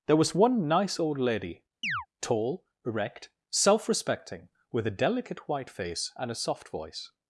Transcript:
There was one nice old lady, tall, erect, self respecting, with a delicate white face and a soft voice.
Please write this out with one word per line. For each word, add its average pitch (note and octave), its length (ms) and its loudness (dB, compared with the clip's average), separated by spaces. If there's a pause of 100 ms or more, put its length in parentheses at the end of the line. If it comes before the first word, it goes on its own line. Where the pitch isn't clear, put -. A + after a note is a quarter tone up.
There D3+ 80 8
was D#3 200 4
one G#3+ 320 6
nice F3+ 320 2
old D#3 200 0
lady, G#2+ 440 0 (580)
tall, B2 420 -2 (220)
erect, G#2+ 440 -6 (200)
self G#3+ 380 2
respecting, - 640 -4 (220)
with A2+ 140 0
a A2 60 0
delicate E3+ 560 -2
white C#3 220 -4
face - 500 -8
and B2 120 -6
a A2+ 100 -6
soft - 280 -6
voice. - 420 -10 (200)